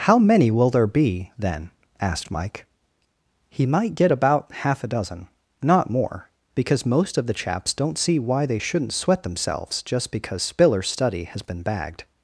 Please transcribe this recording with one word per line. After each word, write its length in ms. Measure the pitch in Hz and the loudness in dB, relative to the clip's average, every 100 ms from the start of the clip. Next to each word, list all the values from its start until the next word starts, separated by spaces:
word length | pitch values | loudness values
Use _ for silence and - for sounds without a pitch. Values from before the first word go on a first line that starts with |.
"How 120 | - 233 | 6 6
many 320 | 208 220 117 | 6 6 6
will 220 | 110 123 | 4 4
there 160 | 123 110 | 4 2
be, 440 | 147 143 90 90 - | 2 2 0 -8 -4
then?" 320 | 104 78 85 _ _ _ | -4 -4 -10 _ _ _
asked 320 | 98 82 - | -4 -4 -6
Mike. 340 | 82 95 - _ _ _ _ _ _ _ _ _ | -6 -6 -10 _ _ _ _ _ _ _ _ _
"He 160 | - 127 | -2 0
might 260 | 160 226 | 2 0
get 180 | 160 175 | 2 2
about 400 | 131 135 147 - | 4 2 2 -2
half 320 | - 143 135 | -6 -4 -2
a 40 | 113 | -4
dozen, 400 | 117 98 87 90 _ _ _ | -4 -4 -10 -16 _ _ _
not 300 | 139 180 - | 2 2 2
more, 400 | 120 107 104 - _ _ | -2 -2 -6 -18 _ _
because 320 | - 123 135 120 | -4 0 0 2
most 320 | 127 190 - | 0 0 -2
of 80 | 120 | -4
the 80 | |
chaps 360 | 107 - 90 - | -4 -4 -6 -6
don't 280 | - 147 156 | -4 -4 -2
see 180 | - 160 | -2 0
why 300 | 117 131 143 | 0 -2 0
they 100 | 110 | -2
shouldn't 380 | - 175 117 | -2 -4 -2
sweat 300 | - - 185 | -2 0 0
themselves 580 | - 87 - 76 85 - | -2 -6 -4 -6 -6 -10
just 280 | - 123 - | -4 -4 -4
because 320 | 110 - 92 | -8 -8 -8
Spiller's 460 | - - 170 101 - | -6 4 4 4 -2
study 360 | - 127 92 | -2 -2 -2
has 180 | - 98 | -8 -10
been 200 | - 87 | -10 -6
bagged." 440 | 87 104 76 85 - _ | -4 -4 -6 -12 -20 _